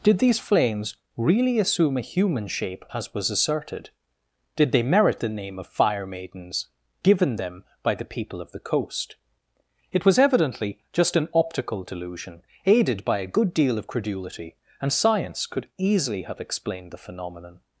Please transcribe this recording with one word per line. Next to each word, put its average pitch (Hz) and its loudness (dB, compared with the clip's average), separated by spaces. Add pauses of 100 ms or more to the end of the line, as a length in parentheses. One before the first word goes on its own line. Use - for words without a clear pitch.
Did 208 6
these 247 2
flames 113 0 (200)
really 226 2
assume 165 2
a 123 -4
human 160 0
shape, 92 -6
as 113 -6
was 101 -2
asserted? 131 -4 (640)
Did 143 4
they 120 4
merit 151 2
the 117 -2
name 98 -8
of 92 -10
fire 104 0
maidens, 92 -10 (360)
given 180 4
them 92 -8 (180)
by 113 2
the - -6
people 107 -8
of 85 -12
the - -12
coast? - -4 (760)
It 180 0
was 190 6
evidently 170 2 (120)
just - 2
an 160 2
optical 127 0
delusion, 90 -8 (240)
aided 185 4
by 107 2
a 98 -4
good 120 2
deal 131 4
of 104 -6
credulity, 95 -6 (260)
and 139 0
science 170 0
could - -6 (100)
easily 139 0
have - -8
explained 92 -8
the 85 -12
phenomenon. 87 -12 (200)